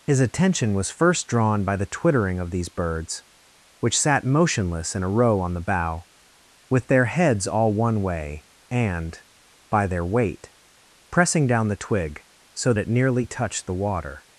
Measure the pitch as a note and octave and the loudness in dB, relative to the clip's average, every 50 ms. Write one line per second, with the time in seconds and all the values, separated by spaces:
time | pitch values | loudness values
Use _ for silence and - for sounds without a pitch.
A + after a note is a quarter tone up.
0 | _ - C#3+ B2+ C3+ A#2 - - F3+ F#3+ F3 - B2+ G#2+ G2+ G2 F#2+ - - - | _ 2 2 2 2 0 2 2 2 2 2 2 0 0 0 0 -2 -4 -2 2
1 | E3 F3 F3 - - - A#2+ A#2 A2 G#2+ G#2+ G2+ F#2+ F#2+ G2+ F#2+ G2 - - - | 2 2 2 0 -2 0 2 2 4 4 2 2 0 0 0 -2 -2 -6 -6 0
2 | - E3+ D3+ B2 G2+ F#2 F2+ F2+ F2+ F2 F2 F2+ E2+ - _ - F2 E2 D#2+ E2 | 0 2 4 4 2 2 0 -2 -4 -4 -4 -4 -4 -4 _ -4 -4 -2 -2 -4
3 | E2 - - - - _ _ _ _ _ _ _ _ _ _ _ - A#2 - - | -6 -8 -10 -12 -12 _ _ _ _ _ _ _ _ _ _ _ -2 0 0 0
4 | - D#3 C#3 C3 - B2+ C3+ D3+ F3 D#3 - A#2+ G2 F2 E2+ E2 D#2+ - - G2+ | 2 2 2 2 2 2 2 2 2 2 2 0 -2 -2 -2 -4 -6 -6 -4 -4
5 | F#2 F#2 G2+ A2+ B2 A#2 G#2+ F#2+ F2+ F2 F2 F2 E2+ G#2 G2 F2+ E2+ E2 E2 E2 | -2 0 2 4 4 4 4 2 0 -2 -4 -4 -4 -2 -2 0 0 -2 -4 -6
6 | - _ _ _ _ _ _ _ _ _ _ _ _ _ C3 B2+ - - C#3 C3 | -12 _ _ _ _ _ _ _ _ _ _ _ _ _ 0 0 2 4 4 4
7 | B2+ G#2+ - D#3+ F3+ D3+ A#2 G2+ F#2+ F#2+ D#2+ A2 A2+ A2 G#2 G#2 A2+ A#2 A2 G#2+ | 4 2 2 2 2 2 2 0 -2 -2 0 2 2 2 2 2 0 0 0 0
8 | G2 F#2 F2 D#2+ D2+ D2 D2 D2+ - _ _ _ _ _ B2 B2 A#2+ G2+ F2 E2+ | 0 -2 -2 -4 -6 -8 -10 -12 -14 _ _ _ _ _ -2 -2 0 0 -2 -4
9 | E2 E2 E2 - - _ _ _ _ _ _ _ _ _ A2 G#2+ G2+ F#2 F2+ F2 | -6 -8 -10 -12 -20 _ _ _ _ _ _ _ _ _ 0 0 0 0 -2 -2
10 | E2+ F2 G2+ B2 A#2+ F2+ - - - - _ _ _ _ _ _ _ _ _ _ | -2 0 0 0 0 0 -4 -8 -16 -20 _ _ _ _ _ _ _ _ _ _
11 | _ _ - E3+ F3 - - E3+ C#3+ A#2+ B2 A2+ A2 G#2+ G2+ - - - A#2 G2 | _ _ 0 0 0 2 2 2 2 2 2 2 2 0 -2 -4 -2 -2 -2 -2
12 | E2+ D2+ D2 - - _ _ _ _ _ _ - - C3 A#2 G#2+ F#2+ F2+ A2+ B2 | -2 -4 -8 -12 -18 _ _ _ _ _ _ -2 0 0 0 0 0 0 0 2
13 | C3 C3+ B2 B2+ A#2+ - - - B2 - - - - - F#2 F2+ G2 G#2 G2 E2+ | 2 2 0 0 -2 -4 -6 -6 -6 -4 -6 -8 -6 -6 -4 -2 -2 -2 -2 -4
14 | D#2 C#2+ C2+ - - _ _ | -6 -8 -14 -14 -20 _ _